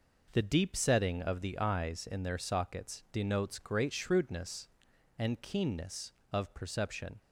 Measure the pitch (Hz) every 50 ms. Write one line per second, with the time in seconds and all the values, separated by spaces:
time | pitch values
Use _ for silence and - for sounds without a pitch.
0 | _ _ _ _ _ - - 120 107 101 139 165 196 190 - - - - 127 110
1 | 101 92 87 87 87 - 92 90 92 95 90 - 104 107 101 90 85 82 82 -
2 | - - - 98 92 90 90 87 - - 101 92 90 - - 92 98 - - -
3 | - _ - 107 101 101 101 101 101 - - - - - 104 107 131 143 - -
4 | - - 180 185 156 - 90 85 85 - - - - _ _ _ - _ _ _
5 | _ _ _ - 117 113 123 - - - - 202 196 143 95 82 82 95 - -
6 | - - _ _ _ _ - 101 98 - - - 95 90 - - 104 - - -
7 | 95 90 98 107 _ _